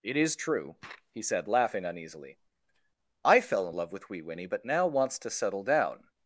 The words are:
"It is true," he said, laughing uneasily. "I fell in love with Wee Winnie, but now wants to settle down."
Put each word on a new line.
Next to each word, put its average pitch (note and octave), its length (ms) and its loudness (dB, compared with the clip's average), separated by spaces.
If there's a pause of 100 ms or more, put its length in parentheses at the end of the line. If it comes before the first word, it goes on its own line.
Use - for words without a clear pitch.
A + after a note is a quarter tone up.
"It B2+ 140 -2
is D#3 180 4
true," E2 420 -4 (340)
he A2+ 100 -8
said, F2+ 280 -2
laughing A2 360 2
uneasily. D#2+ 520 -8 (880)
"I A#3 160 8
fell G2+ 260 0
in E2 80 -6
love E2+ 200 -4
with G2 180 -12
Wee F2+ 100 -6
Winnie, E2 240 -8
but G2+ 180 -4
now D#3 220 0
wants C3+ 320 0
to A2+ 140 -8
settle G2 320 -2
down." G#2+ 440 0 (180)